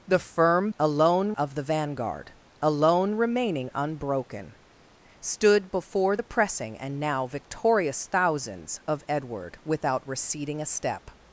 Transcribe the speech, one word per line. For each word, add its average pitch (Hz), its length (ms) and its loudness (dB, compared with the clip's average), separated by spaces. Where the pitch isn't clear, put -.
The 185 100 4
firm 175 600 2
alone 165 540 4
of 147 240 -2
the 143 80 -4
vanguard; 131 720 -4
alone 165 540 4
remaining 226 600 -2
unbroken, 139 800 -4
stood 208 500 4
before 190 460 0
the 214 80 -2
pressing 127 560 -2
and 139 200 -6
now 143 280 -2
victorious 180 800 0
thousands 135 840 -2
of 151 180 -2
Edward 120 600 -6
without 147 420 -2
receding 147 540 -6
a 151 40 -6
step. - 440 -4